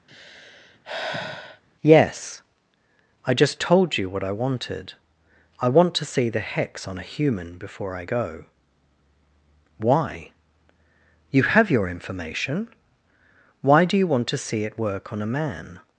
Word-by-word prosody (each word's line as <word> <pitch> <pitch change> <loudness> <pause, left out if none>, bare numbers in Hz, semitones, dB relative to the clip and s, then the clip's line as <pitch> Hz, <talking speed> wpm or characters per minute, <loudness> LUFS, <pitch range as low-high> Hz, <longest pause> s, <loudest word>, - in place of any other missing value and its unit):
"Yes. 155 -1 +5 0.8
I 130 - +1
just 145 +2 +3
told 175 -2 +4
you 95 -4 -3
what 95 0 -6
I 95 - -3
wanted. 125 +3 -5 0.7
I 125 - +2
want 170 +5 +5
to 160 - 0
see 130 -5 -1
the 110 -1 -3
hex 95 0 -5
on 95 -1 -9
a 90 - -12
human 100 - -3
before 100 -1 -10
I 90 -1 -9
go." 115 +6 -5 1.3
"Why? - - 0 1.0
You 135 -1 +4
have 220 - +5
your 115 -9 +2
information. 95 - -6 0.9
Why 145 +5 +7
do 180 - -1
you 190 -1 +3
want 130 -7 0
to 145 - -1
see 110 -3 -4
it 110 +1 -7
work 100 -2 -5
on 105 -2 -6
a 105 - -5
man?" 140 +4 -6
120 Hz, 135 wpm, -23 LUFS, 100-150 Hz, 1.3 s, Why